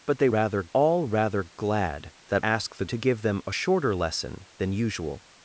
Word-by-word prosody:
But 145 - +1
they 135 -1 +5
rather 110 -5 +1
all 155 +3 +4
rather 105 -4 0
glad 105 -8 -2 0.2
that - - +1
Ask 110 -1 0
the - - -4
To 120 - -4
give 120 -1 +1
them 105 -3 0
a 95 - -5
shorter 185 - +2
lesson 85 -2 -3
than 95 0 -1
usual. 110 +1 -3
110 Hz, 185 wpm, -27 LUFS, 100-125 Hz, 0.2 s, they